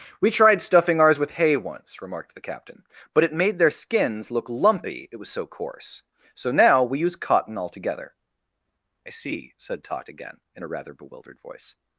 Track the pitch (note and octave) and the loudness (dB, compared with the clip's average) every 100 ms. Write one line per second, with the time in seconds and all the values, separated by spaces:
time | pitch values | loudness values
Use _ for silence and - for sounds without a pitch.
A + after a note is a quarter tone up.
0 | - _ G#3 A3 A3 G3 - F3+ F3 D#3+ | -20 _ 0 6 6 6 6 4 6 4
1 | D#3 D3 C#3+ - D#3+ C#3 F2 C2+ - - | 6 4 0 0 2 2 -2 -12 -16 -16
2 | F#2+ F2 - - - D2 - - _ - | -10 -10 -12 -16 -12 -12 -14 -20 _ -20
3 | - D3+ D#3+ D#3+ F#3+ F3+ E3 - - G#3 | -2 0 2 0 -2 2 2 2 -2 0
4 | C#3 G#2+ A2 A#2 A#2 A#2+ D#3+ - F2+ B1+ | 0 -2 -4 -4 -4 2 2 2 -4 -10
5 | C#2 A2 G2 - E2 - D#2 - - - | -12 -14 -8 -8 -8 -8 -10 -8 -14 -14
6 | _ _ _ - B2+ D3 A3 C3+ B2 C#3 | _ _ _ -8 -2 4 6 6 2 0
7 | E3+ F3 - A2 - A2 F2+ G2+ F#2+ - | -2 -4 2 2 2 -8 -8 -4 -6 -6
8 | D2 _ _ _ _ _ _ _ _ _ | -12 _ _ _ _ _ _ _ _ _
9 | - - C#3+ F2 B1+ _ - F#2 - C2 | -12 -8 -6 -8 -10 _ -10 -10 -6 -10
10 | - D2+ - - _ F#2 E2+ D#2 C#2+ C#2 | -8 -16 -16 -16 _ -14 -8 -8 -10 -18
11 | C#2+ B1+ - B1+ - - - _ _ | -18 -18 -20 -20 -18 -16 -18 _ _